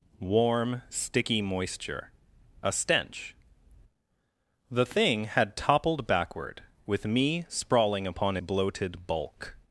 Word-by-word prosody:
Warm, 115 +4 +2
sticky 115 0 0
moisture... 95 -2 -5 0.5
a - - +1
stench... - - 0 1.4
The 125 +1 +3
thing 125 - +2
had 105 -1 +1
toppled 145 -2 +2
backward, - - -2 0.2
with 100 0 -2
me 140 +10 +1
sprawling 105 -5 +2
upon 95 +2 -1
bloated 95 -1 -3
bulk. 80 0 -6
110 Hz, 100 wpm, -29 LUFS, 95-125 Hz, 1.4 s, The